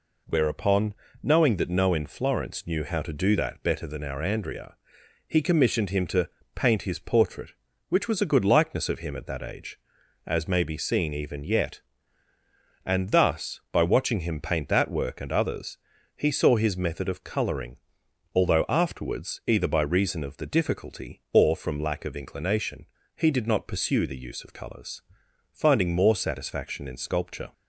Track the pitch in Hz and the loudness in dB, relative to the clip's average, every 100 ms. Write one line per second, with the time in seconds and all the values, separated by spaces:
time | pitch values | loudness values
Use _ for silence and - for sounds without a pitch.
0 | _ _ - 80 78 76 101 101 107 - | _ _ -4 0 0 0 2 2 2 -6
1 | - - 117 160 151 92 82 90 95 82 | -20 -8 2 4 4 2 0 2 2 2
2 | 73 - 131 110 64 - - 80 73 85 | -2 -4 -2 -2 -4 -8 -4 -4 -2 -4
3 | 76 73 95 98 64 - 87 78 78 76 | -4 -2 2 2 0 -2 -2 -2 -4 -6
4 | 71 69 82 110 85 55 50 _ _ _ | -6 -4 -2 -2 -4 -8 -12 _ _ _
5 | _ _ _ 160 147 165 123 - 98 95 | _ _ _ 0 2 4 4 2 0 0
6 | 92 95 80 _ _ - 127 110 - 87 | 2 0 0 _ _ 0 2 2 0 -6
7 | - 120 104 - 57 _ _ _ _ 175 | 0 2 2 0 -14 _ _ _ _ -2
8 | - 220 165 135 98 131 165 - - 76 | 0 -2 2 4 6 4 4 -4 -4 -4
9 | 78 67 65 - 58 - - - _ _ | -4 -8 -6 -8 -8 -10 -14 -16 _ _
10 | _ _ - 85 80 90 80 76 - 113 | _ _ -4 -2 0 0 0 -4 -2 0
11 | 80 73 73 71 76 110 - - _ _ | 0 -4 -6 -8 -2 -2 -2 -8 _ _
12 | _ _ _ _ _ _ _ _ - 92 | _ _ _ _ _ _ _ _ -2 0
13 | 92 165 113 76 - - _ 87 85 117 | 2 4 4 0 -10 -14 _ 2 4 2
14 | - 104 82 78 - 82 73 107 - 80 | 2 -2 -2 -4 -2 -2 0 0 0 -2
15 | 65 - 71 82 104 52 - - _ _ | -4 -6 -2 -2 -2 -4 -10 -18 _ _
16 | _ _ 151 - 147 117 110 92 87 82 | _ _ -2 4 4 4 2 0 -4 -2
17 | 92 90 - - 113 73 60 60 _ _ | -4 -4 -6 -2 -2 -2 -6 -14 _ _
18 | _ _ _ 95 87 82 - 143 175 - | _ _ _ 2 4 4 4 0 0 -4
19 | 71 60 - - - 110 82 78 73 90 | -6 -6 -6 -8 0 0 2 2 2 2
20 | 98 82 71 - 73 165 - 104 69 - | 2 -2 -6 -8 -2 0 0 -4 -6 -12
21 | 64 - _ - 80 80 - 73 76 73 | -12 -14 _ 6 6 4 -2 -2 -2 -4
22 | 76 71 67 73 82 107 - - - _ | -6 -8 -10 -6 -2 -2 -4 -10 -20 _
23 | _ - 160 131 110 107 - 98 - 131 | _ 0 2 2 0 -2 -2 -6 0 0
24 | 78 67 62 - - - 57 - - - | 0 -4 -10 -12 -16 -12 -12 -12 -14 -16
25 | _ _ _ _ _ _ 156 127 87 85 | _ _ _ _ _ _ 2 4 2 4
26 | 101 107 82 69 - 76 67 - 69 62 | 4 4 -2 -4 -6 -8 -8 -10 -8 -10
27 | - 87 87 - 58 _ | -4 -4 -4 -10 -14 _